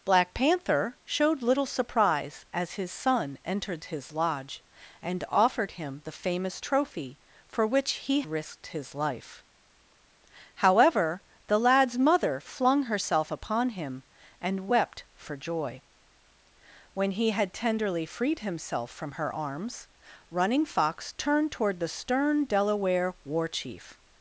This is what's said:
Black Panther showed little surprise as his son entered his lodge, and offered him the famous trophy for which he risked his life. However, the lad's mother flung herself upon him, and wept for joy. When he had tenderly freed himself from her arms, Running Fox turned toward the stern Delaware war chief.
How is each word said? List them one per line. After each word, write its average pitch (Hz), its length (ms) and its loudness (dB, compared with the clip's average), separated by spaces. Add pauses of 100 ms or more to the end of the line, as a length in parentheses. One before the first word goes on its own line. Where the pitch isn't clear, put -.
Black 185 300 4
Panther 240 720 0
showed 302 380 0
little 262 240 2
surprise 185 840 0
as 175 220 -4
his 185 180 -6
son 170 540 -2
entered 185 380 -4
his 151 280 -10
lodge, 151 540 -4 (380)
and 180 260 -4
offered 214 440 2
him 143 340 -8
the 156 60 -8
famous 185 500 -4
trophy 160 580 -2 (300)
for 220 180 0
which 262 240 2
he 277 360 0
risked 156 400 -6
his 143 280 -8
life. 143 480 -4 (1120)
However, 190 680 6 (240)
the 208 120 4
lad's 247 380 4
mother 247 440 4
flung 262 440 2
herself 190 460 0
upon 233 400 -2
him, 139 320 -6 (360)
and 190 280 -2
wept 233 380 0 (100)
for - 220 -10
joy. 143 440 -6 (1120)
When 196 200 0
he 220 180 0
had 196 240 -2
tenderly 214 500 0
freed 285 360 -2
himself 160 500 -4
from 143 220 -10
her 151 200 -4
arms, 147 560 -8 (420)
Running 214 360 2
Fox - 460 -2
turned 294 380 0
toward 202 280 0
the 170 100 -2
stern - 560 0
Delaware 196 680 2 (100)
war 160 240 0
chief. - 480 -10 (240)